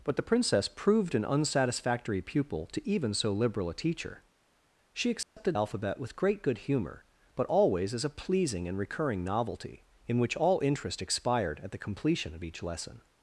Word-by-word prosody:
But - - -1
the - - 0
Princess 230 - +4
proved 200 - +3
an 105 - +2
unsatisfactory 125 -7 +1
pupil 140 +10 -2
to - - -6
even 200 - +1
so 105 +1 +2
liberal 105 -4 0
a - - -6
teacher. 165 - -4 0.7
She 245 - +1
accepted 220 -4 -3
alphabet 105 -1 -2
with 130 -4 -8
great 200 +2 +1
good 130 -7 +1
humor, 125 - -2 0.3
but - - 0
always 95 +4 +4
as 120 +3 -1
a - - +1
pleasing 150 - -1
and 90 +2 -4
recurring 100 - -2
novelty, 100 -1 -4 0.2
in 120 +1 +1
which 120 -1 +2
all 185 +1 +5
interest 140 0 0
expired 120 - +1
at - - -10
the - - -8
completion 105 - -1
of 85 - -13
each 85 0 -10
lesson. 85 -2 -7
120 Hz, 175 wpm, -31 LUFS, 100-155 Hz, 0.7 s, all